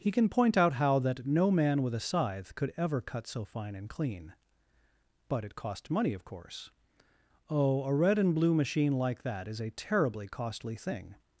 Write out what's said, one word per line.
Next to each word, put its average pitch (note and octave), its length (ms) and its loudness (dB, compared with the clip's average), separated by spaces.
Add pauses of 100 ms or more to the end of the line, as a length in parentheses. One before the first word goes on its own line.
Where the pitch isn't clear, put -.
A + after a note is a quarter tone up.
He G#3 100 2
can A3+ 180 4
point A#3+ 280 4
out E3+ 160 6
how C3+ 260 4
that B2+ 280 -2
no E3+ 240 4
man D3 320 4
with B2 100 -2
a A2+ 60 -2
scythe G#2 560 -4
could C#3 200 -4
ever D#3 260 -2
cut - 260 -8
so A2 180 -8
fine G#2 300 -8
and G2 120 -10
clean. F#2+ 460 -6 (960)
But A#2 160 -4
it G#2 80 -14
cost - 380 -8
money, F3+ 220 0
of F#2 120 -10
course - 460 -14 (800)
oh, C#3 320 2
a C#3 100 0
red F3+ 240 4
and F#3+ 160 4
blue D#3+ 220 4
machine D3 380 2
like B2+ 300 -2
that G2 240 -6
is A2 120 -8
a A2+ 120 -4
terribly A#2 560 -2
costly A2+ 480 -8
thing! G2+ 400 -10 (240)